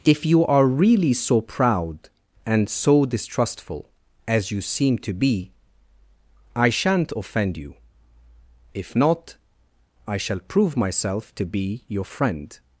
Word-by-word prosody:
If 150 Hz, 0 st, +4 dB
you 165 Hz, +1 st, +5 dB
are 140 Hz, -2 st, +5 dB
really 165 Hz, -, +4 dB
so 120 Hz, -1 st, +2 dB
proud 105 Hz, -, -1 dB, 0.4 s
and 110 Hz, -2 st, +2 dB
so 145 Hz, +4 st, +4 dB
distrustful 120 Hz, -6 st, -4 dB, 0.4 s
as 110 Hz, -3 st, 0 dB
you 100 Hz, -2 st, -4 dB
seem 130 Hz, +6 st, 0 dB
to 100 Hz, -, -6 dB
be, 95 Hz, -3 st, -1 dB, 1.0 s
I 120 Hz, 0 st, +4 dB
shan't 180 Hz, -, +1 dB
offend 100 Hz, -3 st, -3 dB
you; 70 Hz, -3 st, -13 dB, 1.0 s
if -, -, -10 dB
not, 165 Hz, +6 st, +1 dB, 0.7 s
I 105 Hz, -2 st, -3 dB
shall 100 Hz, 0 st, -4 dB
prove 190 Hz, -, 0 dB
myself 100 Hz, -1 st, -2 dB
to 100 Hz, -, -4 dB
be 100 Hz, +6 st, -5 dB
your 100 Hz, -2 st, -5 dB
friend. 90 Hz, -, -4 dB
115 Hz, 130 wpm, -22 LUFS, 100-140 Hz, 1.0 s, you